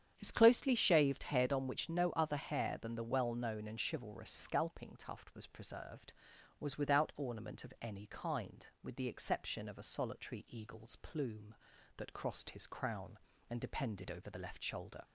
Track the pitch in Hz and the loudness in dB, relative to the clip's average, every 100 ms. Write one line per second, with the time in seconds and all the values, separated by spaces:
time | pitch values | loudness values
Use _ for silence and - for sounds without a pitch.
0 | _ _ - - 226 247 - 247 - 165 | _ _ 2 10 10 10 4 4 8 8
1 | 143 135 - 143 127 139 131 113 - 170 | 6 2 0 2 4 2 0 -2 -2 2
2 | 175 - 156 143 - 143 110 107 113 113 | 2 2 0 -2 -2 -2 -2 -4 -4 -4
3 | 117 131 120 120 117 107 107 110 - 147 | 0 0 0 0 -2 -2 -6 -4 -4 -4
4 | 107 101 104 - - 143 165 - - - | -6 -8 -2 0 2 0 0 -4 -14 -10
5 | - - - - - - 107 95 - 113 | -10 -10 -12 -12 -12 -4 -4 -4 -8 -12
6 | - - - - - _ 147 143 147 143 | -16 -20 -20 -20 -20 _ -6 -2 4 4
7 | 156 - 131 113 104 107 123 - 117 101 | 4 -2 -4 -4 -6 -8 -10 -8 -8 -8
8 | 104 - 170 139 98 - - _ 123 - | -10 -6 -2 -2 -4 -12 -18 _ -10 -4
9 | 127 - - 180 - - 107 101 - - | -4 2 2 2 -2 -4 -6 -4 0 2
10 | 120 107 - 110 - 117 107 107 117 - | 2 -2 -8 -8 -8 -10 -10 -12 -12 -14
11 | - 156 131 107 107 - - - - - | -6 -4 -4 -6 -12 -18 -20 -20 -20 -12
12 | 107 - 127 - - - - - 123 104 | -10 -4 -2 0 -2 -2 -6 -2 -2 -2
13 | 90 101 - _ - 120 117 - 123 101 | -8 -14 -20 _ -8 -4 -4 -2 -2 -2
14 | 95 87 98 95 90 - - 98 98 - | -6 -8 -8 -8 -8 -4 -4 -4 -8 -12
15 | - | -14